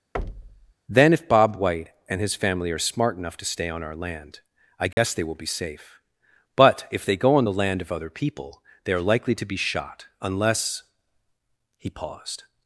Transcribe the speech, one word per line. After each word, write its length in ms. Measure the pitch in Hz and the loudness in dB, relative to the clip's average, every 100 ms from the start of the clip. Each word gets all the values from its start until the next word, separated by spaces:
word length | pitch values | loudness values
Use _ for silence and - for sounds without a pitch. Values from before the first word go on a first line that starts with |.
| _ - - - - - _ _ - | _ -8 -8 -12 -20 -20 _ _ 2
"Then 240 | 110 151 | 6 6
if 140 | 165 - | 6 4
Bob 280 | 113 110 98 | 4 4 2
White 340 | 95 82 82 _ - | -2 -2 -8 _ -6
and 140 | 92 | -4
his 140 | 101 - | -4 -2
family 360 | 104 92 87 | -2 0 -2
are 80 | 80 | -4
smart 380 | - - 117 90 | -4 -2 -2 -2
enough 200 | 85 - | -10 -8
to 80 | - | -10
stay 240 | - 85 | -6 -6
on 140 | 82 | -6
our 120 | 78 80 | -10 -8
land 440 | 87 80 73 - _ _ _ _ | -8 -8 -14 -20 _ _ _ _
I 80 | 90 | -4
guess 260 | 110 117 | 0 -2
they 100 | - | -2
will 120 | 82 73 | -6 -8
be 100 | 73 | -8
safe, 540 | - 85 76 - - _ _ _ _ _ - | -8 -8 -10 -20 -20 _ _ _ _ _ 8
but 320 | 131 - - | 8 8 -6
if 140 | 101 - | -4 -2
they 100 | 98 | 2
go 200 | 131 147 | 4 4
on 100 | |
the 80 | 113 | 2
land 280 | 95 98 95 | 0 0 -2
of 100 | 85 | -4
other 200 | 85 80 | -8 -8
people 520 | - 147 - 69 - _ _ | -6 -6 -6 -16 -16 _ _
they 80 | - | -4
are 80 | 90 | -2
likely 340 | 90 120 - | 2 0 0
to 100 | 113 | -4
be 120 | 101 95 | -4 -6
shot 500 | - 87 71 - - _ | -4 -6 -8 -16 -20 _
unless" 640 | 98 98 110 110 - - _ _ _ _ _ _ _ _ _ _ | -6 0 0 0 -4 -10 _ _ _ _ _ _ _ _ _ _
he 140 | - | -12
paused. 540 | - 73 - - - - _ | -10 -10 -10 -12 -14 -16 _